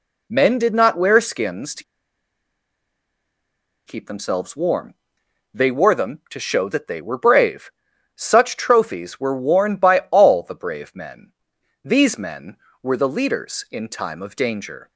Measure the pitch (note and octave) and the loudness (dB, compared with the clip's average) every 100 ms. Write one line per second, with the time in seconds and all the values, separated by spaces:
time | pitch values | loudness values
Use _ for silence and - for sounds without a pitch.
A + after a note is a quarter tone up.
0 | _ _ _ A#2+ E3+ B3 A3+ A3 A3+ E3+ | _ _ _ 2 2 2 0 2 2 2
1 | F#3 A3 G#3 - G#2 F2+ C#3+ - - _ | 4 4 2 -6 -6 -6 -12 -14 -18 _
2 | _ _ _ _ _ _ _ _ _ _ | _ _ _ _ _ _ _ _ _ _
3 | _ _ _ _ _ _ _ _ _ A2+ | _ _ _ _ _ _ _ _ _ -14
4 | - G#2 - F#2 F#2 C#3 F3 G#2+ B1 _ | -12 -12 -4 -4 -4 -4 -2 -2 -6 _
5 | _ _ _ _ _ G#2+ C3 B2+ G#3 D#3+ | _ _ _ _ _ -2 -2 2 2 2
6 | G2+ D#3 _ C3 - A2+ G2 C#3+ - E2 | -4 -8 _ -12 -2 -2 -2 -6 -6 -10
7 | E2+ B2+ A#3 A#3 G#2+ C#2 - _ _ _ | -8 0 4 4 4 -2 -20 _ _ _
8 | _ _ - A3 B3 - - A#3+ - F2+ | _ _ 4 4 4 -4 2 2 2 -8
9 | F2 - C3+ C3+ B2+ F3+ G#3 F#3+ F#3 F#3 | -12 -6 -6 -4 2 2 2 2 4 4
10 | - G3 F#3 F2+ - F#2 F2 D2+ D2 F#2 | 2 6 6 6 -4 -10 -8 -8 -12 -14
11 | D2+ A#1+ G1+ _ _ _ _ _ C3+ B3+ | -16 -16 _ _ _ _ _ _ -2 2
12 | C#4 - F#2 D2 D#2 G#2 _ _ B2+ B2+ | 2 0 -10 -12 -16 -20 _ _ -4 -2
13 | C#3 F3 C4+ A2+ - - - A#2+ A2 - | -2 -2 -4 -4 -6 -14 -12 -12 -10 -8
14 | F2+ D#2+ G2+ - A#2+ G#2+ G2 C2 - | -10 -10 -12 -4 -4 -4 -10 -18 -20